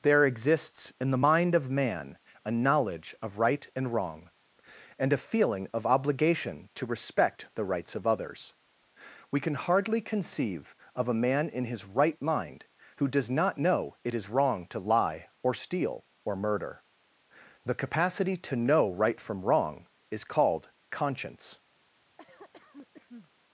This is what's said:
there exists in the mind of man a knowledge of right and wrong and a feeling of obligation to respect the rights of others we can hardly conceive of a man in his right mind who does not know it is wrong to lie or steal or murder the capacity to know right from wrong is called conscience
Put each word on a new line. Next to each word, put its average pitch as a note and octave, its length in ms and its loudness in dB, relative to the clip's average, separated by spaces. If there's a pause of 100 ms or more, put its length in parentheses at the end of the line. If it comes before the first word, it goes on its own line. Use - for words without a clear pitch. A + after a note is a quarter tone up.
there D3 220 6
exists C3+ 720 0
in C3 120 0
the C3 140 2
mind E3+ 320 4
of C#3 140 2
man G2 500 -2 (260)
a A2 80 -2
knowledge A#2 680 0
of G2+ 160 -8
right B2 380 2
and C3 160 -2
wrong E2+ 400 -4 (680)
and C#3 140 2
a C#3+ 60 4
feeling A#2+ 560 0
of A2+ 120 -2
obligation C3+ 880 2
to - 100 -6
respect - 720 0
the G#2+ 100 -2
rights F2+ 300 -4
of G2+ 120 -2
others F#2 480 -2 (760)
we C#3+ 120 0
can D3+ 140 -2
hardly G3 440 0
conceive C#3+ 720 -4 (220)
of A#2+ 140 -2
a A2+ 100 0
man C3+ 300 2
in B2 160 -4
his A2+ 180 -8
right C3 380 0
mind B2+ 440 -4 (320)
who C3+ 120 2
does C3 200 0
not D#3+ 280 0
know C#3 480 0
it A#2 100 -2
is G2 140 -4
wrong A2+ 380 0
to - 120 -8
lie F#2 520 0 (120)
or B2+ 100 2
steal A2+ 540 -4 (160)
or G2+ 140 -2
murder G2 440 -2 (840)
the B2 100 0
capacity F3+ 640 -2
to - 180 -6
know A#2+ 340 4
right G#2 300 0
from G2 240 -8
wrong G#2 460 0 (220)
is G#2+ 120 -6
called G2 460 0 (220)
conscience - 680 -6 (1900)